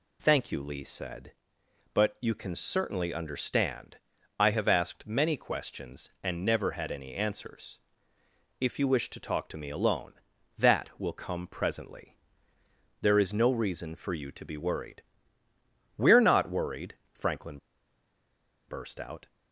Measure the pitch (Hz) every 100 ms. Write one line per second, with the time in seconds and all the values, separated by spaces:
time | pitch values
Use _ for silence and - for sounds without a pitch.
0 | _ _ - 147 - 76 71 71 69 -
1 | 64 58 64 _ _ _ _ _ _ -
2 | 107 - 117 107 98 85 - 190 - 98
3 | 87 76 80 71 - 117 87 58 - -
4 | _ _ _ - 107 110 104 90 87 -
5 | - 113 160 151 - 71 - - 65 67
6 | - _ 92 85 98 113 95 82 78 71
7 | 65 65 107 101 - - - - _ _
8 | _ _ _ _ _ _ 123 - 135 127
9 | - - - 87 - 82 71 78 110 78
10 | 104 - _ _ _ - 123 95 - -
11 | 92 - - 90 87 - 90 80 67 -
12 | - _ _ _ _ _ _ _ _ _
13 | 104 104 92 104 120 120 104 87 82 82
14 | - 85 69 - 76 76 85 78 57 -
15 | _ _ _ _ _ _ _ _ _ -
16 | 131 233 208 113 - 90 76 67 92 -
17 | _ _ 95 73 82 73 _ _ _ _
18 | _ _ _ _ _ _ _ 69 62 -
19 | 62 80 - _ _